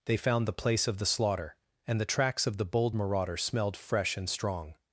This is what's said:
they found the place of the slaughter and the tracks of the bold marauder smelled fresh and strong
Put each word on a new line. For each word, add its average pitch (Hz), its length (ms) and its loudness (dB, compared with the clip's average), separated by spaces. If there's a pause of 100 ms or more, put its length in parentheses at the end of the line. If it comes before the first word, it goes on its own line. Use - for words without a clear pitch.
they 113 120 4
found 117 300 2
the 110 60 -2
place - 340 2
of 107 100 -2
the 101 80 -4
slaughter 95 500 0 (300)
and 113 140 0
the 107 60 2
tracks - 400 0
of 110 100 0
the 104 80 -2
bold 117 320 2
marauder 98 420 0
smelled 104 400 -2
fresh - 400 0
and 92 120 -4
strong 85 460 -4 (180)